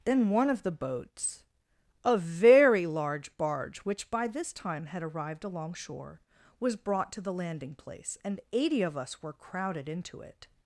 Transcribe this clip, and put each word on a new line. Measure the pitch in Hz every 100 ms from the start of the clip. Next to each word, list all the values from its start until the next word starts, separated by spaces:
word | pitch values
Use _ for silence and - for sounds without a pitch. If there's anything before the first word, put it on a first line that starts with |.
Then | - 262 214
one | 214 277
of | 262
the | 190
boats, | 160 131 123 - - - - _ _ _ _ _ _
a | 240 220
very | 165 165 226 262 285 208 170
large | 156 147 147 139 -
barge | 151 143 - -
which | 196 202 -
by | 226 233
this | 247 339
time | - 190 160 156
had | 185
arrived | 160 156 151 156
along | 208 175 160
shore, | 175 - 139 139 156 _ _ _ _
was | 247
brought | 214 - 196 -
to | -
the | 196
landing | 185 175 160 160
place | 151 - - - -
and | 202 196 _
eighty | 233 311 285
of | 175 147
us | 127 -
were | 156
crowded | - - 185 190 160 135
into | 165 - -
it. | - - - _